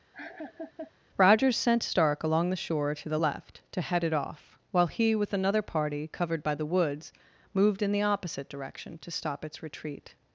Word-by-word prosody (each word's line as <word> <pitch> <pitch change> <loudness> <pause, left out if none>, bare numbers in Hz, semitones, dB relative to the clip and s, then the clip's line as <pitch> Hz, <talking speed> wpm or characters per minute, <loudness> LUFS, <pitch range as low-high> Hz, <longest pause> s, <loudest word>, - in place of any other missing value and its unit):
Rogers 220 +7 +7
sent 235 -1 +3
Stark 155 -4 +2
along 160 +2 +2
the 185 - -1
shore 150 -3 -1
to 150 - -10
the 155 0 0
left 155 -2 -3
to 180 - -2
head 175 0 0
it 160 - 0
off, 150 0 -4
while 175 -3 +4
he 225 +6 +1
with 210 -1 -1
another 200 +2 +2
party, 150 -5 -3
covered 165 0 -3
by 150 0 -1
the 155 +1 -4
woods, 160 -3 -1 0.4
moved 200 +1 +3
in 200 - +1
the 205 0 +1
opposite 185 -9 -2
direction 140 +3 -10
to 170 - -13
stop 145 -3 -4
its 155 -1 -9
retreat. 150 -2 -10
165 Hz, 180 wpm, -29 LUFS, 150-195 Hz, 0.4 s, Rogers